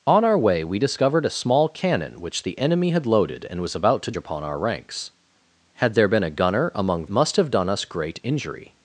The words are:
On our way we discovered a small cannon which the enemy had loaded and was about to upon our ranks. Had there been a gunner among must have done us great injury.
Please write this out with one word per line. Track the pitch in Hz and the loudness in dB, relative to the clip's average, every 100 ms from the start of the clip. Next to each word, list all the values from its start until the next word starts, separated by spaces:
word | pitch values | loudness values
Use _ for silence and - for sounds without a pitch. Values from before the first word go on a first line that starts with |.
| - | 4
On | 190 | 4
our | 226 202 | 4 4
way | 110 85 | 4 2
we | 87 98 | 0 0
discovered | 135 - 135 160 143 | -2 2 2 2 -2
a | - | -4
small | 123 131 160 | 0 2 2
cannon | - 185 123 71 60 | 0 -2 -2 -2 -8
which | 82 - | -8 -6
the | - - | -8 -4
enemy | 143 175 175 | 0 0 0
had | 170 | 0
loaded | 127 110 80 64 - | 2 2 2 -4 -8
and | 87 | -6
was | 87 | -6
about | 87 107 123 | 0 2 2
to | - 87 | -2 -8
upon | - 78 | -6 -8
our | 76 73 | -6 -4
ranks. | 110 80 - - - _ _ _ _ _ _ | -4 -6 -10 -14 -14 _ _ _ _ _ _
Had | - 123 | -2 2
there | 110 104 | 4 4
been | 110 | 4
a | 85 | 0
gunner | 76 92 104 170 | 2 2 2 -2
among | - 95 85 80 | -2 0 0 0
must | 101 156 - | 0 2 2
have | 156 | 2
done | 113 92 | 0 0
us | 98 | -4
great | - 87 78 - | -4 -6 -6 -6
injury. | 117 147 78 - - _ | -4 -4 -4 -12 -16 _